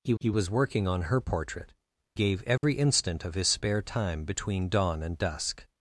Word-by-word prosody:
He 120 - +2
he 110 -1 0
was 105 -4 0
working 110 -3 +1
on 90 0 0
her 130 +7 +1
portrait, - - -6 0.4
gave 100 -1 0
every 130 +4 +2
instant 125 - +3
of 90 - -6
his 95 0 +2
spare 105 +2 +2
time 90 -6 -4
between 95 0 -3
dawn 90 -7 +1
and 85 +1 -6
dusk. - - -3
100 Hz, 185 wpm, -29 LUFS, 90-115 Hz, 0.4 s, instant